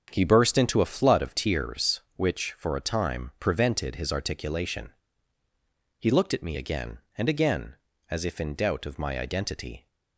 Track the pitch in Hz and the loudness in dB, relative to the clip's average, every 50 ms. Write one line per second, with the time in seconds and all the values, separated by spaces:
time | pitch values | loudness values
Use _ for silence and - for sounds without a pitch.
0 | _ - - 101 92 78 107 113 120 - - 131 123 - - 113 87 - - - | _ -4 0 0 4 8 8 8 8 6 4 4 2 4 4 2 2 2 0 2
1 | 131 135 113 76 69 - - - - 113 90 76 62 57 57 - - - - - | 4 6 6 4 2 -2 -4 -2 0 0 0 0 -2 -4 -6 -2 -2 -2 -2 -4
2 | _ _ _ - 95 90 - - - - - _ - 85 73 69 - - - 110 | _ _ _ 0 0 0 0 -2 -8 -8 -10 _ -4 -2 -2 -2 -2 -2 -2 0
3 | 101 73 62 62 62 62 _ _ - 101 87 92 117 127 - - - 65 60 80 | 0 0 -2 -4 -8 -10 _ _ 0 0 2 4 2 2 2 0 -2 -4 -4 -4
4 | 80 71 78 71 - - 90 - - 76 78 85 90 - - - - - _ _ | -4 -2 -2 -2 -4 -4 -6 -4 -4 -4 -2 -2 -4 -4 -6 -8 -10 -12 _ _
5 | _ _ _ _ _ _ _ _ _ _ _ _ _ _ _ _ _ _ _ _ | _ _ _ _ _ _ _ _ _ _ _ _ _ _ _ _ _ _ _ _
6 | - 113 120 170 190 - - - - 82 76 71 64 - 80 69 60 58 55 - | 0 2 4 4 2 2 -2 -4 -2 -6 -6 -6 -4 -4 -4 -4 -4 -8 -10 -14
7 | _ _ _ - 110 135 156 147 160 151 104 69 57 55 - _ _ _ _ _ | _ _ _ -4 -2 -2 0 2 2 2 2 0 -4 -10 -16 _ _ _ _ _
8 | _ _ 85 82 85 87 - - 82 76 73 - 101 104 80 - - 73 71 - | _ _ -6 -4 -4 -4 -4 -4 -6 -4 -2 -2 -2 -2 -2 -4 -6 -10 -6 -6
9 | 73 71 67 64 64 65 87 95 98 - 76 - - 62 60 - _ _ _ _ | -4 -4 -4 -4 -4 -4 -4 -4 -4 -4 -8 -8 -10 -12 -14 -14 _ _ _ _
10 | _ _ _ | _ _ _